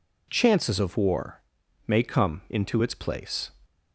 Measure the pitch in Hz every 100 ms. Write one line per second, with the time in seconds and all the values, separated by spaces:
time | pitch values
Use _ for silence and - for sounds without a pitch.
0 | _ _ _ - 240 208 - 101 95 -
1 | 98 85 - - _ _ _ _ - 107
2 | 123 - 95 80 - 113 101 113 117 -
3 | - - - - - - - _ _